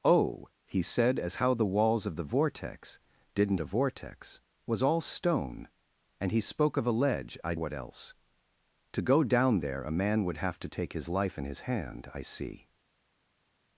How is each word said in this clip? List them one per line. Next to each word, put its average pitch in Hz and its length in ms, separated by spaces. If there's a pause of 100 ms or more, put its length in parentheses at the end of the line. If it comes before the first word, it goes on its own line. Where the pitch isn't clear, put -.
"Oh, 127 460 (160)
he 92 160
said 120 380
as 87 160
how 127 180
the 117 120
walls 107 400
of 90 100
the 82 80
vortex 92 760 (360)
didn't 98 260
a 78 40
vortex - 760 (240)
was 113 180
all 160 180
stone, 71 680 (520)
and 92 100
he 110 100
spoke - 360
of 123 80
a 120 60
ledge 110 520
I 85 120
what 80 180
else." 64 420 (760)
"To 95 100
go 139 200
down 123 360
there 67 240
a 69 80
man 101 340
would 82 140
have 92 220
to 85 80
take 87 240
his 80 160
life 95 280
in 71 80
his 69 160
hand, 76 540
I 67 80
see. 57 460 (1080)